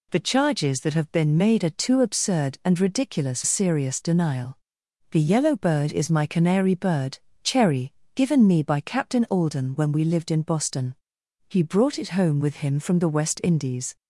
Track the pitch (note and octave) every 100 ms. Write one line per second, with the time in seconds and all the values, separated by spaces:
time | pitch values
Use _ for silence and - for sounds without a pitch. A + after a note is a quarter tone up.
0 | _ F3 - C4 D4 B3+ C#3+ C3 D#3+ D#3
1 | D3+ E3+ D3+ D#3 G#3 A3 F3 - - C4
2 | A#3+ - - E3+ C#3 C#3 F3+ F3 F#3+ A3
3 | C4+ - C3+ B2+ - - F#3 D#3 C3+ -
4 | - E3+ E3 B2+ B2 - _ _ _ _
5 | _ E3 D3+ A3 D#4 C#4 F3+ D3+ D3 E3
6 | D#3 D#3+ D3+ E3+ E3+ F#3+ F#3+ F#3 F#3+ D3+
7 | C3+ - _ _ - C4 G#3 C3+ B2+ _
8 | _ - C4 D4 G#3 E3+ D3 C#3+ - B3
9 | - B3 A3+ F#3+ D#3+ C#3 C3 C3+ D3+ D3+
10 | D#3+ E3+ D#3+ D#3 D#3 D#3+ - C#3 B2+ -
11 | _ _ _ _ _ G3 D#3 F#3+ C4+ D4+
12 | G#3 F3+ F3 D3 D3 - C#3+ C#3 - F3+
13 | E3+ D3+ D#3 - F#3 D#3 C3+ B2 B2+ -